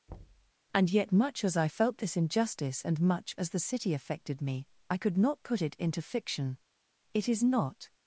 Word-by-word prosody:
And 190 -3 +5
yet, 205 -1 +3
much 230 +4 +3
as 185 -3 +2
I 160 -1 +4
felt 220 +9 +1
this 185 -7 -3
injustice 160 - 0
and 165 -1 0
much 180 0 +2
as 180 -3 -2
the 185 - -2
city 205 -1 -1
affected 145 0 -6
me, 135 0 -4 0.2
I 180 - +1
could 190 -2 -1
not 270 +9 +3
put 235 -6 -1
it 155 -1 -2
into 165 -1 -2
fiction. 140 - -4 0.6
"It 215 +2 0
is 235 -1 +2
not 245 - +1
180 Hz, 185 wpm, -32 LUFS, 155-220 Hz, 0.6 s, And